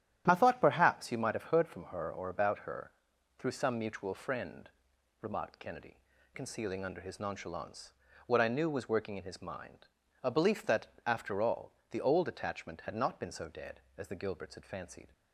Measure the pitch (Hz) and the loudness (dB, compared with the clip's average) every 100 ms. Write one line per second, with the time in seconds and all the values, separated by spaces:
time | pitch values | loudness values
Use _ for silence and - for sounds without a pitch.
0 | _ _ - 180 247 - 151 135 165 - | _ _ 4 8 8 8 4 8 6 6
1 | - 117 113 104 - 165 160 - 82 90 | -4 0 0 0 2 2 2 -4 -8 -6
2 | 80 - 92 90 101 101 - 60 - _ | -4 -4 -6 2 2 2 -6 -8 -10 _
3 | _ _ _ _ 127 - 135 117 110 - | _ _ _ _ -6 0 -2 0 -4 -4
4 | 98 92 - 127 87 62 - _ _ _ | -6 -6 -4 -4 -4 -10 -20 _ _ _
5 | _ _ 110 95 - - 104 80 - - | _ _ -6 -6 -6 -10 -12 -10 -14 -20
6 | _ _ _ - 123 - 107 95 95 90 | _ _ _ -12 -10 -4 -4 -2 -4 -6
7 | 92 - 104 98 92 85 - - - _ | -10 -6 -6 -6 -8 -8 -8 -14 -20 _
8 | _ - - 117 113 123 165 139 110 110 | _ -20 2 4 4 2 0 -2 0 0
9 | 107 98 92 85 90 76 - - - _ | 0 -10 -10 -10 -10 -10 -12 -20 -20 _
10 | _ _ 131 127 185 214 - 110 - - | _ _ 0 2 2 2 2 2 2 -6
11 | - 117 - 98 113 - - _ _ 113 | -2 -2 -2 0 0 0 -8 _ _ 0
12 | 104 165 143 - 87 - - 82 - 104 | 2 2 2 -4 -6 -6 -10 -10 -6 -2
13 | 143 - 92 - 82 78 69 - _ - | -2 -2 -8 -8 -10 -10 -12 -14 _ -12
14 | 101 90 98 87 - - - 98 90 - | -10 -6 -6 -6 -10 -14 -10 -10 -10 -14
15 | - _ _ | -20 _ _